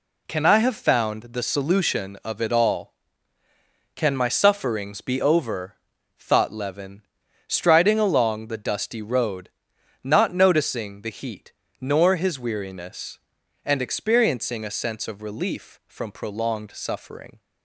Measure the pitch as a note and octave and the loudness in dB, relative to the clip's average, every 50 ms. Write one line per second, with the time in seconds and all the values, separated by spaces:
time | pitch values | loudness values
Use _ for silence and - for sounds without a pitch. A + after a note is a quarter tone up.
0 | _ _ _ _ _ - - D#3 D3 E3 G3+ A3 A3 B3+ G#3+ - - D#3 C3 A#2+ | _ _ _ _ _ -6 -4 2 4 6 6 6 4 0 -2 0 0 2 2 2
1 | A2+ G#2+ G#2+ A2 A2+ A#2 A#2 B2 - - - C#3+ C3+ D3+ F#3 G3 F3 - - A2+ | 2 0 -4 -6 -10 -8 -6 -6 -4 -2 -2 -2 2 2 2 2 2 0 -2 -2
2 | G2 F#2+ G2+ - _ A2+ G#2+ G#2 A2+ G#2 A#2 A#2+ A#2 A2 G2 F2 G2+ _ _ _ | -6 -6 -12 -10 _ -8 -4 -2 -2 2 2 4 4 4 2 0 -6 _ _ _
3 | _ _ _ _ _ _ _ _ _ _ _ _ _ _ _ _ _ _ _ - | _ _ _ _ _ _ _ _ _ _ _ _ _ _ _ _ _ _ _ -2
4 | D#3+ D3 C#3 C3 B2 A#2+ - - - G3+ G3 - - B2+ A2+ G#2 G2+ G2+ G#2 - | 0 0 0 0 0 0 0 4 4 4 4 4 -2 -2 -2 -2 -4 -8 -10 -10
5 | - - B2+ C3 - C#3+ E3 F3 C#3 A#2 G#2 F#2 F2+ F#2+ _ _ _ _ _ _ | -4 -4 -2 0 2 2 2 2 2 -2 -4 -6 -6 -10 _ _ _ _ _ _
6 | _ _ _ _ - - C#3+ A#2+ G#2+ B1+ - G#2+ G#2 G2 F#2 G2+ G2 F#2+ G2 G2+ | _ _ _ _ -2 2 2 2 2 0 -4 -6 -6 -6 -6 -8 -12 -12 -14 -18
7 | _ _ _ _ _ _ _ _ _ _ - - - F3+ D#3+ E3 F3 G3 G#3+ A3 | _ _ _ _ _ _ _ _ _ _ -6 0 4 6 6 6 6 4 2 2
8 | G#3+ G3+ D#3+ C3 A#2 A2+ G#2+ G#2+ A2 A2+ A2+ G#2+ G#2 A#2 G#2 G#2 - - - A2+ | 2 2 4 4 2 2 0 -2 -6 -8 -8 -4 -2 -4 -2 -2 -4 -8 -8 -8
9 | G#2 G#2 B2 B2+ A#2+ G#2+ F#2+ F#2 F#2 - _ _ _ _ _ _ _ _ _ _ | -4 0 0 0 0 0 -2 -6 -10 -16 _ _ _ _ _ _ _ _ _ _
10 | - C3+ D3 F3+ A3+ - - F3+ F#3+ F#3+ E3+ D#3 - - - A#2+ G#2+ G2+ G2+ G2+ | 0 4 4 4 4 2 4 4 4 6 6 4 0 0 -4 -6 -6 -6 -10 -8
11 | G#2 A2+ - - - B2+ G#2 - _ - _ _ _ _ _ _ C3 C3+ C#3+ D3+ | -10 -10 -8 -6 -8 -8 -8 -8 _ -20 _ _ _ _ _ _ -2 2 4 6
12 | E3+ F#3 F#3+ D#3 F3 F#3+ D3+ C3+ A#2+ A#2+ A2 G#2 G2 F#2+ F#2+ F#2 F2 F#2 - - | 6 4 4 2 0 -2 -4 -2 -4 -4 -2 -2 -4 -6 -8 -10 -10 -12 -12 -12
13 | - - - _ _ _ _ _ _ _ _ _ _ C#3 D3 C3+ B2+ - - - | -14 -14 -16 _ _ _ _ _ _ _ _ _ _ -2 0 0 0 -4 -6 -6
14 | _ G#3 A3+ A#3+ A#3+ F3+ C3 A#2 - - A#2+ A2 A2 G#2 - - - A#2 A2 - | _ 2 2 4 4 2 0 -2 -4 -6 -6 -6 -6 -6 -6 -6 -4 -6 -6 -6
15 | - - G2+ G2+ G#2+ G#2+ G#2 A#2+ F3 G3+ D3+ G#2 - - - _ _ _ _ - | -8 -10 -8 -8 -8 -8 -6 -4 -4 -4 -6 -6 -10 -18 -20 _ _ _ _ -8
16 | A#2+ G#2+ - - - G#2+ G2+ G#2+ A2+ A#2 A2+ G#2+ G#2+ G2+ - - - - G#2+ - | -8 -8 -6 -8 -8 -6 -4 -2 -2 -2 -2 -2 -6 -12 -12 -10 -6 -6 -6 -6
17 | - - F#2 F#2 F2+ - - A2 _ _ _ _ | -8 -14 -14 -14 -14 -16 -20 _ _ _ _ _